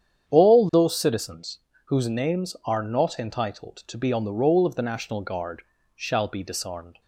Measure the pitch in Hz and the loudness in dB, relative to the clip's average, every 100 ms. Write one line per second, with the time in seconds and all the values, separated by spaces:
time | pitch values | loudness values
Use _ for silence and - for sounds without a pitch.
0 | _ _ _ 147 196 233 190 170 165 - | _ _ _ 6 8 8 6 4 4 2
1 | 156 110 - 82 - - _ _ _ 139 | -2 -2 -6 -14 -16 -18 _ _ _ -2
2 | 117 113 143 180 185 - - 110 107 120 | 0 -2 -2 -2 -6 -8 -4 -4 -2 -2
3 | 165 - 113 123 107 - 110 - - 117 | -2 -2 -8 -4 -6 -6 -18 -20 -16 -4
4 | 127 117 104 104 139 175 175 - 117 113 | -2 -2 -2 0 2 4 2 -2 -6 -6
5 | - 107 98 92 85 85 _ _ _ _ | -8 -8 -6 -6 -8 -10 _ _ _ _
6 | - 117 104 101 87 - 98 87 85 - | -4 -2 -2 -6 -8 -8 -8 -10 -14 -20